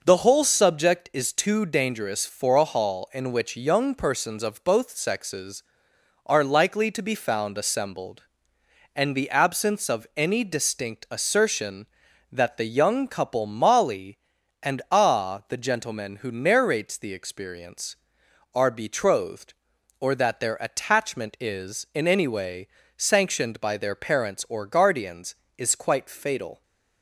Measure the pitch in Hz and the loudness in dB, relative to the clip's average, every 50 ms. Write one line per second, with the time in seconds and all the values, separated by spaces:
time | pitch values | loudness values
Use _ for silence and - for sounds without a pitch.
0 | _ 175 180 175 - 226 269 302 285 - - - 208 180 165 143 156 175 180 175 | _ 6 6 8 8 6 6 6 4 2 4 4 4 4 4 4 2 2 2 2
1 | _ - - 139 120 - - - - 202 208 214 214 165 143 147 131 127 123 110 | _ -10 -8 -6 -6 -4 -4 -2 0 0 0 0 0 0 0 0 0 0 -2 -6
2 | 104 98 101 - - - - - - 127 127 143 156 156 - 123 107 101 95 92 | -6 -6 -4 -6 -6 -8 -8 -4 2 4 6 4 4 4 0 -2 -2 0 -2 -6
3 | 95 _ - 131 131 127 120 120 113 - - 117 123 147 170 220 254 277 254 - | -10 _ -10 -6 -6 -2 -2 -2 -2 -2 -8 -4 0 2 2 2 2 0 -4 -2
4 | - 151 127 - - 117 107 107 113 110 104 - _ 175 190 233 254 - - - | -2 -2 -2 -2 -6 -8 -6 -6 -6 -6 -6 -4 _ 2 2 2 0 -2 -10 -6
5 | - 117 98 - - - - 98 92 98 98 - _ _ _ _ _ _ _ _ | -4 -4 -4 -4 -6 -10 -10 -10 -12 -12 -14 -16 _ _ _ _ _ _ _ _
6 | _ _ _ _ _ - 139 151 143 135 139 151 170 190 - 208 220 220 202 - | _ _ _ _ _ 2 2 2 4 4 4 4 4 4 2 -2 -2 -2 -2 -4
7 | 190 - 110 - - - 113 107 104 104 101 104 - - - 113 104 98 92 92 | -4 -4 -6 -4 -2 -2 -2 0 -2 -4 -6 -4 -4 -2 -2 -2 -4 -6 -8 -10
8 | 92 98 98 - _ _ _ _ _ _ _ _ _ _ _ _ _ _ _ 143 | -12 -12 -14 -18 _ _ _ _ _ _ _ _ _ _ _ _ _ _ _ -2
9 | 139 143 135 135 139 - - 139 165 180 170 - - 208 208 208 - - 123 110 | 0 0 0 -2 -2 0 4 4 4 4 2 0 -2 -2 -2 -2 -2 -4 -4 -4
10 | 110 - _ 156 147 170 208 240 240 190 156 143 - - - - 131 113 110 _ | -4 -10 _ -2 0 0 0 -2 -2 -2 -4 -2 -2 -2 -2 -2 -6 -8 -8 _
11 | - _ 120 - - - - 208 220 214 - - 214 202 95 196 214 _ _ _ | -14 _ -8 -6 -4 0 2 2 2 2 0 -4 -4 -6 -8 -10 -16 _ _ _
12 | _ _ _ _ _ _ - 123 123 117 - - 117 113 113 131 151 190 233 269 | _ _ _ _ _ _ 0 0 0 0 2 -4 -4 0 4 4 4 4 4 0
13 | 277 254 - - 147 - - 117 107 104 104 113 151 202 247 247 202 135 104 95 | -4 -4 -2 -4 -4 -2 -2 -4 -4 -4 -2 2 4 6 6 6 4 2 -4 -8
14 | 95 98 - _ _ _ _ _ _ _ _ _ - 143 135 123 - _ 180 202 | -10 -16 -20 _ _ _ _ _ _ _ _ _ -4 -4 -4 -4 -2 _ 4 4
15 | 208 175 131 107 95 92 95 101 _ _ 131 123 120 131 123 113 - 120 110 107 | 6 6 4 2 0 -4 -6 -10 _ _ -10 -6 -2 -2 -2 -2 -4 -10 -8 -8
16 | 101 98 101 101 - 127 113 117 135 170 220 262 262 202 135 110 104 - - - | -10 -10 -12 -10 -10 -10 -8 -2 2 4 4 4 4 2 0 -2 -2 -6 -12 -10
17 | - 104 95 90 - - - - 98 92 90 87 87 87 - - - - - _ | -10 -10 -10 -10 -12 -14 -12 -10 -10 -10 -10 -12 -14 -16 -14 -12 -14 -14 -14 _
18 | _ _ _ _ _ _ _ _ _ _ _ 123 131 131 113 113 110 104 - - | _ _ _ _ _ _ _ _ _ _ _ 2 2 2 2 -2 -8 -8 -6 2
19 | - 196 165 117 78 - - - - _ _ _ _ _ _ _ _ _ _ _ | 4 4 4 4 0 -4 -10 -14 -18 _ _ _ _ _ _ _ _ _ _ _
20 | 135 131 139 123 127 117 113 _ 123 113 113 - 117 - _ - - - 214 220 | -2 -2 0 2 0 0 0 _ -2 -4 -2 -4 -8 -8 _ -10 0 2 2 2
21 | 214 - - 131 113 107 - _ 127 110 101 95 92 95 104 - - _ _ 151 | 2 -2 -10 -8 -10 -10 -8 _ -6 -4 -4 -6 -8 -10 -10 -12 -14 _ _ -2
22 | 151 175 185 202 170 131 110 104 95 90 90 90 95 _ _ _ _ _ _ - | 2 2 2 2 2 0 -2 -4 -6 -6 -8 -12 -14 _ _ _ _ _ _ -6
23 | - - 220 202 196 180 - - 135 117 110 - - 107 107 104 104 101 101 _ | 0 2 4 4 4 2 -2 -4 -4 -4 -4 -6 -4 -4 -4 -2 -4 -6 -6 _
24 | - - 156 135 117 101 98 - - _ 117 107 104 101 - 165 190 202 180 131 | -2 -2 0 0 0 -2 -6 -8 -10 _ -8 -8 -8 -2 2 4 4 4 2 0
25 | 101 90 85 85 92 - - _ _ _ _ - 127 - - _ - - 147 135 | -6 -8 -12 -12 -16 -16 -16 _ _ _ _ -6 -2 -2 -2 _ 0 0 0 0
26 | - - - - - 143 139 117 95 80 - _ _ _ _ _ _ _ _ _ | -2 -10 -20 -8 -4 -4 -4 -4 -6 -10 -14 _ _ _ _ _ _ _ _ _